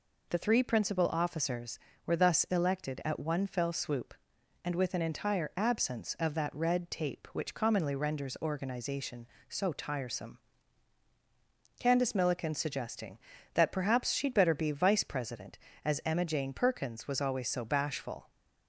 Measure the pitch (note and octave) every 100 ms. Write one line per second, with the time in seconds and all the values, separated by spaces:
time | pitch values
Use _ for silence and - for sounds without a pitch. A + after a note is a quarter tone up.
0 | _ _ _ E3+ - A#3 B3 A3+ G#3 F#3
1 | F3 E3 F3 D#3 - A#2+ A#2+ - - _
2 | - E3+ F3+ E3 E3 F3+ F3+ F#3+ - B2+
3 | D3+ - D3 F3 G3 - E3+ E3+ - C#3
4 | - - _ _ _ _ F3 F3 F#3 F3+
5 | E3 D#3+ G#3 G3+ D#3 - A3+ A#3 - A#2+
6 | - - D#3+ D3+ D3 - E3 F3+ F3 -
7 | D3+ - - - - - A3 G#3+ D3+ C#3
8 | D3 D3+ C#3 - D#3 D3 C3+ B2+ A#2+ C#3
9 | - A#2+ A#2 - - - F#3+ - - D3
10 | B2 - A2+ B2 _ _ _ _ _ _
11 | _ _ _ _ _ _ _ _ A#3+ B3
12 | B3 G3+ F3+ F3 D#3+ D#3 D#3 C3+ A#2 -
13 | G#2 G#2 - - - - E3 F#3+ F#3 A#3+
14 | - - C#4 A#3 E3+ D3 D#3 C#3+ F#3 G#3+
15 | - C3+ A#2+ A#2 G2+ - - - D3 D3
16 | D#3 D#3+ F3 D3+ C3+ C3+ D#4 - B2+ A2+
17 | - C3+ C#3 C3 B2 - A#2 C#3+ C#3+ -
18 | - - - _ _ _